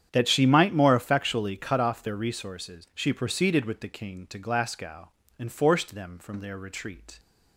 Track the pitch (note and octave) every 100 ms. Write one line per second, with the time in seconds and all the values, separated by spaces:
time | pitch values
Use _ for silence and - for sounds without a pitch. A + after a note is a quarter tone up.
0 | _ B2+ - - C3 C#3+ D3+ D#3 C#3+ B2
1 | - C#3 - A#2 G#2 F#2+ - C3 A#2+ A2+
2 | A2 G#2 A#2 A#2 G2+ F2+ - E2+ _ -
3 | D3 B2+ A#2 - F#3 D#3+ A2+ G#2+ G2+ -
4 | G2+ F#2 F#2 G2+ G2+ A#2+ A2+ - F2 D#2+
5 | - _ _ _ A#2 - D3 E3+ - G#2
6 | F2+ F2 - G2+ G2+ G2 F#2+ - A2 F2+
7 | - - _ _ _